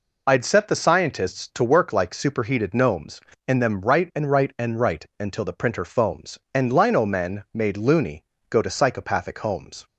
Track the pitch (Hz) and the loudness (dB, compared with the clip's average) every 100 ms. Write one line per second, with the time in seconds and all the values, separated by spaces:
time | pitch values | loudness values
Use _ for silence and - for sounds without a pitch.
0 | _ _ - 135 - 202 - 156 - 175 | _ _ 2 2 4 0 2 0 2 2
1 | 165 - 92 - - - 120 160 175 104 | 2 -2 -6 -6 -14 -4 4 4 4 0
2 | 92 - 147 131 107 127 98 117 127 87 | -2 -2 -4 -2 -4 -2 -2 2 2 0
3 | 71 - _ _ - 131 120 98 101 151 | -8 -20 _ _ -2 0 0 0 2 2
4 | 180 151 147 139 139 - 120 113 117 82 | 0 -4 0 2 0 -2 -6 0 0 -2
5 | - _ 104 101 92 - 123 110 87 - | -10 _ -8 -4 -6 -2 -4 -2 -4 0
6 | 107 - - - _ 131 127 139 226 185 | 0 -2 -14 -20 _ -2 2 2 4 2
7 | 107 95 87 101 - 110 107 98 110 165 | 0 -2 -4 -8 -10 -4 -4 0 2 2
8 | 95 73 _ _ _ 113 95 - 131 - | 0 -8 _ _ _ 0 0 0 0 0
9 | - 98 - - 113 87 - - - | -4 -4 -4 -8 -6 -6 -10 -20 -20